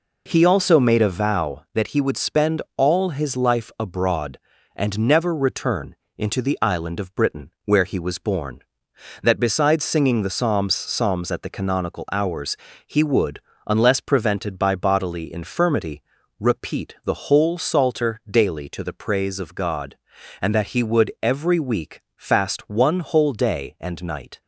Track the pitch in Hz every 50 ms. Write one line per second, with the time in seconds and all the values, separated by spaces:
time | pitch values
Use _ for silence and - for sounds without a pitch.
0 | _ _ _ _ _ - - 165 170 175 185 196 190 - 175 147 127 120 117 117
1 | 110 101 87 90 104 107 104 92 80 73 69 67 _ _ _ 110 104 - - 143
2 | 135 135 123 - - - _ 151 151 160 160 156 - _ _ - 135 143 170 185
3 | 190 185 143 139 151 139 120 127 123 120 120 120 113 - - - 110 92 87 92
4 | 92 92 87 80 73 71 65 _ _ _ _ _ _ _ _ - 104 107 101 107
5 | 110 120 147 165 160 175 165 151 135 131 - - - 135 107 78 69 71 - _
6 | _ _ _ - 107 104 - 131 117 135 143 - - 107 92 85 82 82 85 82
7 | 95 90 _ - 110 - - 76 73 - _ _ _ - 104 98 92 - - 92
8 | 82 90 87 - _ 110 98 85 73 67 60 65 _ _ _ _ _ _ _ _
9 | - - - - - 117 113 - 120 113 - - 147 147 160 156 - - - 156
10 | 143 131 120 113 98 95 - - 127 113 107 101 101 98 - - - - - -
11 | 117 104 92 90 87 - 90 82 - 90 - - 95 98 95 95 90 87 - -
12 | 80 - - 101 104 95 85 76 71 - - _ - - - - _ _ - 147
13 | 156 151 139 104 82 73 73 - _ _ _ _ _ - 107 110 113 123 131 -
14 | _ - 143 123 110 113 101 98 - 107 95 90 98 98 98 90 - 98 98 95
15 | 95 90 85 85 82 73 80 85 82 - - - 175 175 151 107 - 80 73 -
16 | _ _ _ _ _ _ _ _ 104 117 120 _ - - 165 123 - - - _
17 | _ 98 90 - - - 143 147 156 165 175 170 - - - 151 131 127 120 -
18 | 120 117 110 - _ 104 98 117 107 95 82 76 71 73 - - 90 90 87 _
19 | - - 104 98 98 98 92 98 92 82 85 - 95 85 80 76 69 71 - _
20 | _ _ _ - - - - - - 101 104 110 101 - - 127 120 107 113 113
21 | 110 101 - _ - 117 135 143 151 175 175 170 143 127 117 87 78 _ - -
22 | _ _ _ _ - - 123 104 98 92 - - - - 104 107 123 147 175 185
23 | 165 - - 156 151 147 120 104 123 113 87 73 69 65 - _ - 90 87 78
24 | 90 85 78 71 62 - - _ _